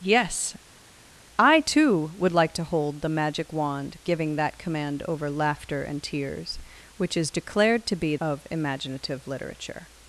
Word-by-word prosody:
Yes! 225 Hz, +6 st, +3 dB, 0.8 s
I, 315 Hz, +2 st, +9 dB
too, 225 Hz, -, +4 dB
would 185 Hz, -1 st, +2 dB
like 165 Hz, -2 st, +4 dB
to 170 Hz, -, -3 dB
hold 150 Hz, -2 st, -2 dB
the 160 Hz, -, -2 dB
magic 155 Hz, 0 st, -1 dB
wand 145 Hz, -1 st, -4 dB
giving 160 Hz, -4 st, -1 dB
that 150 Hz, -1 st, -1 dB
command 150 Hz, -4 st, -4 dB
over 150 Hz, -3 st, -3 dB
laughter 150 Hz, -1 st, -2 dB
and 145 Hz, 0 st, -7 dB
tears 140 Hz, -, -5 dB, 0.4 s
which 180 Hz, -1 st, -2 dB
is 160 Hz, -4 st, 0 dB
declared 215 Hz, +6 st, +2 dB
to 205 Hz, -, 0 dB
be 160 Hz, -3 st, 0 dB
of 150 Hz, -3 st, -3 dB
imaginative 140 Hz, -3 st, -5 dB
literature. 135 Hz, -2 st, -9 dB
155 Hz, 150 wpm, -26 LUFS, 145-170 Hz, 0.8 s, I